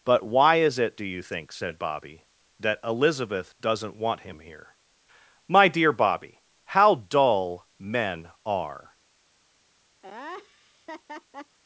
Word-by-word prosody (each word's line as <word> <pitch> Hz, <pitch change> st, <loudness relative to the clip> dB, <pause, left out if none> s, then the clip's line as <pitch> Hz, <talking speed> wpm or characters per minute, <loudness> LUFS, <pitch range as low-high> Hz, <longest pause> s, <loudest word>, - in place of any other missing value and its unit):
"But 125 Hz, -1 st, +3 dB
why 135 Hz, +8 st, +5 dB
is 155 Hz, -5 st, +2 dB
it, 115 Hz, -2 st, -1 dB
do 105 Hz, -, -9 dB
you 90 Hz, -2 st, -8 dB
think," 90 Hz, -, -10 dB
said -, -, -9 dB
Bobby, 80 Hz, +3 st, -9 dB, 0.3 s
"that 105 Hz, -1 st, -2 dB
Elizabeth 115 Hz, -, -2 dB
doesn't 110 Hz, -2 st, -4 dB
want 115 Hz, +1 st, -4 dB
him -, -, -18 dB
here?" -, -, -22 dB, 0.7 s
"My 195 Hz, +3 st, +8 dB
dear 160 Hz, -3 st, +3 dB
Bobby, -, -, -2 dB, 0.3 s
how 205 Hz, +2 st, +6 dB
dull 95 Hz, -, 0 dB
men 95 Hz, -6 st, -5 dB
are! -, -, -6 dB
115 Hz, 115 wpm, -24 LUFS, 95-150 Hz, 0.7 s, My